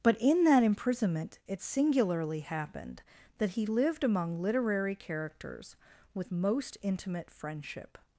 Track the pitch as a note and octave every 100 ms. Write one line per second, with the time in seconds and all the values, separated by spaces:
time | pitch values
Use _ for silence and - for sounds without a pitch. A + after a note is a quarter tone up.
0 | A#3+ G#3 B3 F4 E4 C4 A3+ G3+ B3 B3
1 | G3 D#3+ E3 - - F#3+ - C4+ D4+ C4+
2 | G3 E3+ D#3 D#3 D3 D#3 D3+ - - -
3 | _ - - _ G#3 G3+ G#3+ A3 D4 D#4
4 | B3+ G3 E3+ E3+ F#3 B3 A3+ G3 G3 G3
5 | - D#3 D#3 _ C#3 B2 - - - -
6 | _ F#3+ F3+ F3 F#3+ B3+ - - G3 F#3+
7 | F#3+ F3 - - D3+ D3+ D3 - - -
8 | _